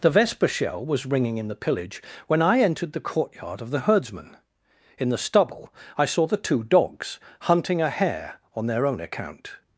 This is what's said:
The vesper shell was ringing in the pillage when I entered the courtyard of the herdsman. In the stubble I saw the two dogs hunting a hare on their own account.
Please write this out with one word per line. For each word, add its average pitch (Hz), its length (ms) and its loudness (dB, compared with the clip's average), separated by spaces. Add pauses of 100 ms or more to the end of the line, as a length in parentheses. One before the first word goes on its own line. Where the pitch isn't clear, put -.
The 170 80 6
vesper 185 380 2
shell 95 360 -2
was 143 220 -2
ringing 127 320 0
in 110 100 -6
the 107 80 -6
pillage 98 460 -4 (240)
when 160 160 2
I 196 180 4
entered 170 340 0
the 160 60 -4
courtyard - 600 -6
of 117 80 -10
the 131 120 -2
herdsman. 123 540 0 (640)
In 123 120 -2
the 120 80 0
stubble - 540 0 (260)
I 147 80 4
saw 160 200 0
the 180 120 -2
two 123 260 0
dogs - 560 2 (220)
hunting 175 400 2
a 156 80 0
hare 85 500 -4 (160)
on 113 120 -4
their 120 200 0
own 117 140 -2
account. - 560 -12 (200)